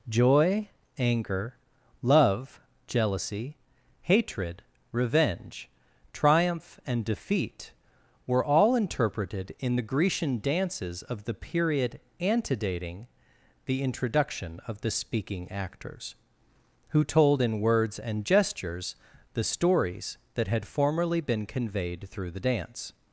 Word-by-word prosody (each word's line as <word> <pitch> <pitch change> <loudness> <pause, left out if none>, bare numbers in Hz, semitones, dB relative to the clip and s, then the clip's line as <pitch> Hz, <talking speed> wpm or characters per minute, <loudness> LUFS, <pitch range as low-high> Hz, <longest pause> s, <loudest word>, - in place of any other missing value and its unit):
Joy, 150 - +5 0.3
anger, 115 -3 -1 0.5
love, 130 -2 +4 0.3
jealousy, 110 - -1 0.5
hatred, 105 - +1 0.3
revenge, 125 +6 0 0.4
triumph 165 +2 +3
and 120 -5 -2
defeat 110 -1 -3 0.6
were 125 0 +3
all 180 - +6
interpreted 105 - -2
in 125 -2 0
the 125 - +1
Grecian 140 - +1
dances 140 - -2
of 110 -4 -8
the 115 - -4
period 150 -7 -1 0.2
antedating 110 - -1 0.6
the 130 +1 -1
introduction 125 - -1
of 110 -2 -8
the 115 - -1
speaking 105 -4 -4
actors, 95 -1 -8 0.7
who 150 -1 +4
told 145 -3 +5
in 110 -4 +1
words 115 -1 +2
and 105 -2 -4
gestures 90 - +1 0.4
the 115 - -1
stories 170 - +1 0.2
that - - 0
had 115 +2 -1
formerly 165 +4 +1
been 120 -8 -2
conveyed 100 -7 -4
through 95 -4 -7
the 95 +2 -9
dance. 125 -9 -3
120 Hz, 110 wpm, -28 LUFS, 105-150 Hz, 0.7 s, all